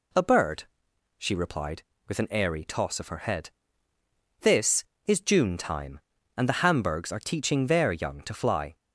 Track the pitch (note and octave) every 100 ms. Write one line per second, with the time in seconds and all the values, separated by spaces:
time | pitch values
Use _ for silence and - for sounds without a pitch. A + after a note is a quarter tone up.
0 | _ F3+ F3+ B3 E2 D#2 - _ _ _
1 | _ _ - F2+ F2 D#2 D2+ E2 _ _
2 | - G2+ A2 A2 F#2 D#2 D#2 - F#2+ -
3 | E2+ E2 - F2+ - _ _ _ _ _
4 | _ _ _ _ A3 D3 - - - _
5 | - G#3 - G3 G#2+ F2 - D#2 C#2 C#2
6 | _ _ _ - B2+ B2 F3+ C#3+ F#2 D#2
7 | - G2+ - E3 - C#3+ C3 E3+ C3+ E2+
8 | D2+ C#2+ - G#2+ B2 F2 D2 - _